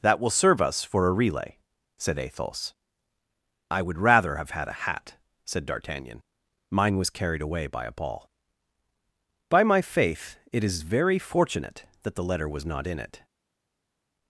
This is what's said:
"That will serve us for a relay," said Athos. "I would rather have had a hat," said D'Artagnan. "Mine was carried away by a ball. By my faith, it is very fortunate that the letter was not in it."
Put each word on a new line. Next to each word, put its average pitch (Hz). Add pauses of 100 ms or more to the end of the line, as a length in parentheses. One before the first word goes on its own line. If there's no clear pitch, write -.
"That 107
will 117
serve 185
us 71
for 92
a 90
relay," 92 (360)
said -
Athos. - (960)
"I 92
would 85
rather 98
have 76
had 78
a -
hat," - (280)
said 76
D'Artagnan. 64 (500)
"Mine 98
was 92
carried 82
away 78
by 60
a 57
ball. 62 (1200)
By 180
my 196
faith, - (140)
it 117
is 90
very 147
fortunate - (160)
that -
the 92
letter 85
was 73
not 76
in 87
it." 52 (1080)